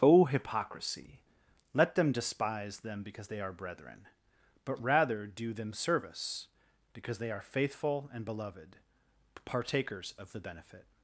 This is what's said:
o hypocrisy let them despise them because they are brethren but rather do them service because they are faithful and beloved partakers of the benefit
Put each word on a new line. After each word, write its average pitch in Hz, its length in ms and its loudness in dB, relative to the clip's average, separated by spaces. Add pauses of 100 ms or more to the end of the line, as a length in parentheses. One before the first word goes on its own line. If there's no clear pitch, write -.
o 165 240 10
hypocrisy - 960 -4 (520)
let 165 220 4
them 160 160 6
despise 107 680 -4
them 104 240 -8
because 104 240 -12
they 107 120 -6
are 95 140 -6
brethren 87 540 -12 (580)
but 123 180 -4
rather 123 440 4
do 110 280 -6
them 107 200 -6
service - 720 -2 (460)
because 113 240 -6
they 113 120 -4
are 101 120 -4
faithful 143 720 -2
and 117 140 -8
beloved 101 520 -8 (680)
partakers 123 720 -2
of 101 140 -16
the 107 80 -8
benefit 87 460 -14 (180)